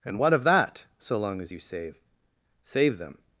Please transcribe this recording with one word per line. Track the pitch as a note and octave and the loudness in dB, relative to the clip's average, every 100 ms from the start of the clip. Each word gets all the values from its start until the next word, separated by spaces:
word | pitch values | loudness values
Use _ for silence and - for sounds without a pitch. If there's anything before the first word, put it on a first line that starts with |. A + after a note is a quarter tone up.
"And | G2+ G2+ | -8 0
what | D3+ | 2
of | D#3 | 4
that, | C#3 F#3 A#2+ - _ _ | 4 4 2 -6 _ _
so | - A2+ | -4 -2
long | G#2 F#2+ | -2 -4
as | F2 | -10
you | F2 | -12
save | - F2 E2 - _ _ _ _ _ _ | -10 -8 -10 -14 _ _ _ _ _ _
save | - C3+ D3 G2+ | -6 2 2 2
them?" | E2 - _ _ | -10 -16 _ _